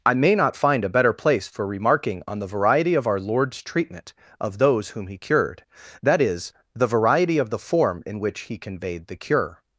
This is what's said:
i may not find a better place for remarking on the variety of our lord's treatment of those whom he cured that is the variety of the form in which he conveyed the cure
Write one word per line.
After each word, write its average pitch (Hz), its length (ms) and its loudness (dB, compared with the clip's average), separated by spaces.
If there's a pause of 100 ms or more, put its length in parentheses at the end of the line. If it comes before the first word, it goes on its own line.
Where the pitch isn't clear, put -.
i 123 120 -2
may 143 180 2
not 175 220 0
find 143 280 0
a 98 60 -4
better 120 240 2
place 139 340 0
for 101 200 -6
remarking 104 600 -2
on 104 120 -8
the 101 80 -6
variety 120 480 2
of 131 100 0
our 101 140 2
lord's 120 420 -2
treatment - 520 -6 (260)
of 101 180 -4
those 120 320 4
whom 101 180 -8
he 95 120 -10
cured - 440 0 (380)
that 151 200 4
is 90 320 0 (200)
the 120 120 2
variety 135 520 2
of 120 120 0
the 110 80 -2
form 101 480 0
in 104 140 -6
which 101 220 -4
he 113 160 -10
conveyed 87 500 -8
the 95 80 -10
cure 92 460 -2 (160)